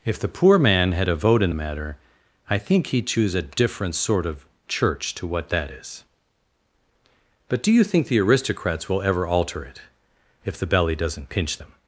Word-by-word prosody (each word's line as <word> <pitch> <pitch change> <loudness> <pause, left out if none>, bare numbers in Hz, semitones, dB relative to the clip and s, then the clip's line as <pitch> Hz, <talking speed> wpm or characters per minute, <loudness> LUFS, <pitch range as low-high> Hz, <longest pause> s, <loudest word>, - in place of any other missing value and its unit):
If 110 -2 -3
the - - -2
poor 195 +3 +6
man 95 - +4
had 95 +2 -1
a 90 - +1
vote 110 +6 +3
in 90 - +1
the 85 - -1
matter, 75 -1 -7 0.5
I 100 - +2
think 185 - +1
he'd 125 -3 -1
choose 105 -5 0
a 90 - 0
different 95 +2 -2
sort 85 +1 0
of 75 -3 -8 0.2
Church - - -1
to 90 - -8
what 85 -1 -5
that - - -2
is. - - -14 1.4
But 125 - -3
do 215 - +2
you 230 -1 +7
think 180 -6 0
the 120 -4 +2
aristocrats 95 -7 +1
will 95 0 -1
ever 95 -2 0
alter 85 0 -2
it, - - -17 0.6
if - - -7
the - - -4
belly 85 -4 +1
doesn't 80 -3 -5
pinch - - -3
them? - - -21
95 Hz, 195 wpm, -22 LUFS, 85-115 Hz, 1.4 s, you